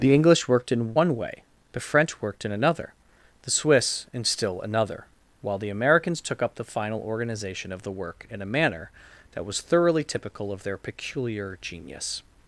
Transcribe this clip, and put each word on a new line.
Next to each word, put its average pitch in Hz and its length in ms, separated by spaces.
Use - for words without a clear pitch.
The 135 140
English 160 320
worked 123 240
in 117 240
one 156 240
way; - 260
the 123 80
French - 420
worked 104 220
in 104 80
another; 131 400
the 123 60
Swiss, - 600
in 123 100
still 95 380
another; 107 460
while 101 180
the 104 120
Americans 156 500
took - 200
up 120 140
the - 80
final 110 380
organization 107 720
of 92 100
the 104 80
work 92 400
in 101 100
a 95 60
manner 113 440
that - 100
was 101 140
thoroughly 170 460
typical - 480
of 95 100
their 98 140
peculiar 104 840
genius. - 640